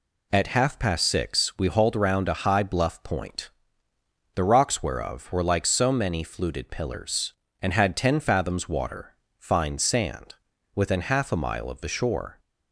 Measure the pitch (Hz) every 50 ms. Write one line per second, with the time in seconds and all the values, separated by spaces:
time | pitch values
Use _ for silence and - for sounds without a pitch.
0 | _ _ _ _ _ _ - 98 95 - - 123 127 143 - - - 107 87 -
1 | - - - 80 58 - - - - - - - 95 90 80 113 110 113 - 107
2 | 104 95 95 95 95 87 82 - - 101 98 101 104 95 - 87 82 82 - -
3 | _ - 87 67 53 - - - - - _ _ _ _ _ _ _ _ _ _
4 | _ _ _ _ _ _ _ 101 90 95 113 127 139 - - - - 73 65 60
5 | 53 50 55 64 - - - 90 87 87 87 85 - - - - 127 131 135 123
6 | 104 92 85 82 80 - - - 92 85 73 71 65 _ - - 82 65 62 90
7 | - - - - - - _ _ _ _ _ _ - 92 87 110 101 95 87 -
8 | - 127 143 156 - - 104 95 87 87 90 90 - - 82 69 62 - - -
9 | - - _ _ _ _ _ _ - - - 85 80 76 71 69 - - - 123
10 | 104 71 - - - - - _ _ _ _ _ _ _ _ 101 98 - 98 90
11 | 85 - 131 139 135 - - 85 71 60 55 57 57 62 64 - - 78 - -
12 | 123 123 101 64 50 50 - _ _ _ _ _ _ _